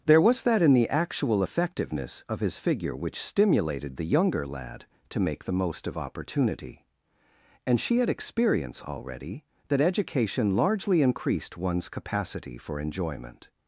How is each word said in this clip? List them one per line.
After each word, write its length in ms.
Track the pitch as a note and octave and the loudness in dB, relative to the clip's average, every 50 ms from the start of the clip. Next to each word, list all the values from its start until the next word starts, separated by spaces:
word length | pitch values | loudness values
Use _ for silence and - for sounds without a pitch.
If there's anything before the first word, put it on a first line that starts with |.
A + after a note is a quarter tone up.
| _ | _
There 160 | D#3 D#3 D#3+ | 8 6 8
was 200 | E3 A3 B3+ - - | 8 6 4 4 2
that 180 | B3 A#3 G#3+ | 2 4 6
in 120 | F3 D3+ C3+ | 6 8 8
the 160 | B2+ A#2 - | 6 6 4
actual 540 | - D3+ E3+ - - - C#3+ A#2+ A2 G2 | 2 0 0 -2 -2 -4 0 2 2 2
effectiveness 800 | F#2+ - - E3 F3 - _ - E2+ C2 D2+ C#2+ B1+ - - - - - | 2 0 0 -2 -2 0 _ -4 -4 -2 -4 -4 -4 -6 -10 -16 -8 -8
of 100 | A2+ F#2+ | -4 -2
his 180 | A2 F2+ - | -2 -4 -4
figure 380 | - - F3 D3+ G#2 F2 D2+ B1+ | -2 -2 -2 -2 0 -2 -6 -4
which 260 | C2 D#2+ E2 - - | -4 -6 -6 -6 -6
stimulated 760 | - - - - G#3 G#3+ D#3+ G#2+ E2+ D#2 D2 C2+ C#2+ C#2+ C2+ | -10 -4 2 2 4 4 4 4 2 0 -4 -4 -6 -8 -6
the 80 | C#2 E2 | -6 -2
younger 420 | E2 A2 D#3 G3 F#3+ - E2 C#2+ | 2 2 4 4 2 0 0 -4
lad 380 | C#2 C#2 C2+ B1+ A#1+ - A#2+ - _ _ _ _ _ | -4 -6 -8 -8 -10 -12 -14 -18 _ _ _ _ _
to 100 | - A#2 | -2 0
make 240 | F#2+ E2 D2 - - | 0 0 0 -4 -4
the 80 | - | -4
most 360 | F#2 F#2 F#2 F2 D2+ - - | -2 0 -2 -2 -4 -6 -8
of 100 | F2+ C#2+ | -8 -6
opportunity; 880 | E2 C#2+ C2+ _ - D2 - - D3 C3 G#2+ D#2+ - - B1+ A#1+ _ _ _ _ _ _ _ _ _ _ _ _ _ _ _ _ _ _ | -6 -6 -6 _ -10 -12 -4 -2 0 0 0 0 -4 -8 -14 -14 _ _ _ _ _ _ _ _ _ _ _ _ _ _ _ _ _ _
and 140 | C3 B2 A2+ | 0 0 0
she 160 | - - A#3 | 2 0 0
had 120 | A#3+ B3 G3+ | 2 2 0
experience 720 | C3+ - - - _ - A#3+ A3 C#3+ F2 C#2 B1 - - | -2 -4 -6 -6 _ 0 2 2 2 0 0 -4 -10 -10
already 640 | - - D2 B1 A#1+ C2 B1+ B1+ C2+ D#2+ G#2 D3+ _ _ _ _ _ | -10 -8 -8 -8 -8 -10 -10 -8 -8 -8 -10 -10 _ _ _ _ _
that 140 | _ C#3 C3 | _ 0 2
education 760 | D3 F3+ F#3 A3 F#3+ - - C#3+ A#2 G2+ - - A2+ G2+ F#2+ | 2 2 2 0 -4 -2 0 0 0 0 0 0 0 2 2
largely 460 | G#2+ C#3 F#3 A3 G3 - G3+ F#3+ E3 | 2 2 0 0 -2 0 0 2 4
increased 560 | C#3+ B2+ B2 - - D3+ G#2 E2 - - - | 4 2 2 0 -2 -2 -2 -2 -4 -8 -8
one's 320 | E2+ F2 F2+ F2 F2 - - | -4 -2 0 0 -2 -2 -4
capacity 680 | - - - - - G#2 F#2+ - - D#2+ - B1+ A#1+ | -10 -10 -6 -4 -4 -4 -4 -4 -8 -10 -10 -10 -12
for 220 | A#1+ - - D2+ D2 | -10 -8 -6 -6 -4
enjoyment. 720 | D2+ D2+ D2+ F#2 F2+ D#2+ D2 A#1 A#1+ A#1+ A#1 _ - _ _ _ _ | -4 -4 -2 -2 -4 -4 -4 -6 -10 -14 -16 _ -20 _ _ _ _